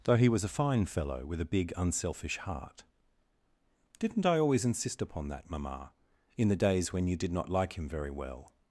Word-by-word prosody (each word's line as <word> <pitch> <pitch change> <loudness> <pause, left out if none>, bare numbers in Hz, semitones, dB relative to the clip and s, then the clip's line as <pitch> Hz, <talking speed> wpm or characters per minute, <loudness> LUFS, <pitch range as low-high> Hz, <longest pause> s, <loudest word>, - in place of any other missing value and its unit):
Though 120 - +6
he 120 +1 +8
was 110 -2 +2
a 105 - -1
fine 140 -8 +2
fellow 65 -5 -4
with 85 +2 -6
a 85 - -2
big 95 -4 0
unselfish 90 -2 -1
heart. - - -9 1.2
Didn't 225 -3 0
I 170 -3 +6
always 135 -5 +4
insist 120 -2 -1
upon 70 - -5
that, 70 +3 -10
mamma, 70 -4 -8 0.4
in 115 -3 +4
the 100 - +4
days 90 -2 +3
when 90 -1 0
you 90 - +1
did 90 +1 -3
not 90 -1 -2
like 95 0 +1
him 80 -4 -6
very 75 -2 -5
well? 70 -3 -10
90 Hz, 200 wpm, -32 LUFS, 75-115 Hz, 1.2 s, he